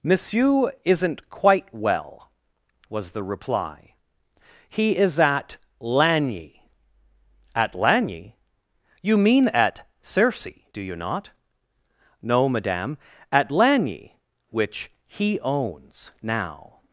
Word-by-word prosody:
"Monsieur 245 - +2
isn't 180 -4 0
quite 195 -1 +3
well," 110 -1 -4 0.6
was 105 -5 -7
the 105 - -7
reply; 100 -1 -6 0.7
"he 220 -3 0
is 185 -5 +2
at 140 -4 +2 0.2
Lagny." 130 - +1 0.9
"At - - 0
Lagny! - - +1 0.7
you 215 +3 +3
mean 240 +6 +6
at - - +1
Cercy, - - -1
do 105 - -10
you 95 -2 -8
not?" 85 0 -6 0.9
"No, 125 +4 +2
madame, 110 +3 -3 0.4
at 140 0 +3
Lagny, 240 - +2 0.4
which - - -4
he 205 -1 -2
owns 135 - -6
now." 110 -9 -6
140 Hz, 100 wpm, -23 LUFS, -, 0.9 s, mean